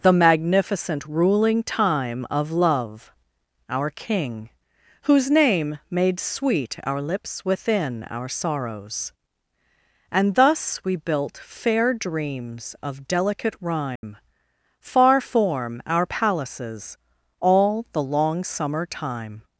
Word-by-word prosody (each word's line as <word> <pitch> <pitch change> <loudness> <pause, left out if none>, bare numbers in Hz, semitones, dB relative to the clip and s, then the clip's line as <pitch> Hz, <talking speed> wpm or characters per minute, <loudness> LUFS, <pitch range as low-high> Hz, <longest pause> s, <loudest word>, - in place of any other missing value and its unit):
The 185 -1 +8
magnificent 170 -1 +3
ruling 200 +8 +3
time 140 - 0
of 150 +2 -1
love, 140 -11 0 0.6
our 140 +4 -2
King, 135 - -4 0.5
Whose 280 -2 +5
name 200 - +4
made 180 0 +1
sweet 180 - -1
our 135 +1 -2
lips 170 +8 -5
within 185 - -1
our 120 +2 -7
sorrows; 120 - -4 1.0
And 195 +2 +3
thus 275 +8 +4
we 185 0 0
built 150 -4 -3
fair 230 +2 +1
dreams 140 - -6
of 135 -1 -9
delicate 205 +5 -1
rhyme, 140 - -5 0.6
Far 260 +1 +6
form 140 - -1
our 170 +2 +2
palaces, 135 - -3 0.4
all 200 +5 +4
the 150 - 0
long 155 +5 0
summer 155 -1 -3
time. 115 -10 -8
160 Hz, 105 wpm, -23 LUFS, 135-195 Hz, 1.0 s, The